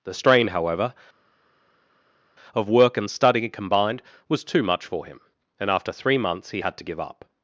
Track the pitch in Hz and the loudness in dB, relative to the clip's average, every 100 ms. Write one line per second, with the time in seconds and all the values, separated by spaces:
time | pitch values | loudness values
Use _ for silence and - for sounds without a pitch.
0 | - 92 139 127 110 90 85 85 120 - | -10 2 6 6 4 0 -2 -2 -4 -6
1 | - _ _ _ _ _ _ _ _ _ | -20 _ _ _ _ _ _ _ _ _
2 | _ _ _ _ - 117 101 117 123 117 | _ _ _ _ -6 -4 2 6 6 4
3 | 101 - 127 120 113 - 98 101 104 127 | -6 2 2 2 -4 -8 -2 0 0 -4
4 | - - _ 151 - - 101 90 - 85 | -12 -20 _ -6 -2 -2 0 -2 -2 -10
5 | 73 65 _ _ _ _ 101 95 - - | -10 -20 _ _ _ _ -2 -2 -2 -4
6 | 131 135 98 87 - 101 92 - 71 80 | -2 0 -2 -6 -8 -8 -8 -8 -12 -10
7 | 78 - - _ | -12 -14 -20 _